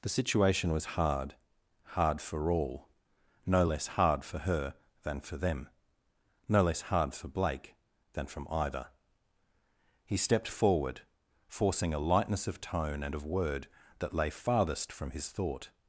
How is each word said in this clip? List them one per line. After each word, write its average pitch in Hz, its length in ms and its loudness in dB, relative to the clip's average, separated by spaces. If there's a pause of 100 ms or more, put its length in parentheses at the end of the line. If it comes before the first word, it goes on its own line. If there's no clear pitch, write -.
The 104 80 -4
situation 98 600 4
was 78 260 -2
hard 71 380 0 (480)
hard 80 380 0
for 80 300 -2
all 71 360 -2 (580)
no 92 200 6
less 78 240 0
hard 78 360 2
for - 160 -8
her 73 360 -2 (260)
than 71 180 -4
for - 180 -10
them 76 320 -2 (760)
no 104 160 6
less 85 180 0
hard 78 320 0
for - 140 -12
Blake 76 480 -2 (380)
than 69 120 -4
from 71 240 -12
either. 71 380 -2 (1160)
He 104 120 -2
stepped 113 320 2
forward, 78 540 2 (460)
forcing 92 460 0
a 73 60 -2
lightness 92 480 2
of 90 120 -6
tone 76 440 -4
and 71 100 -4
of 73 100 -6
word 78 440 -2 (320)
that - 140 -4
lay 78 180 0
farthest 104 600 0
from 67 200 -8
his 71 180 -10
thought. 78 400 -6 (180)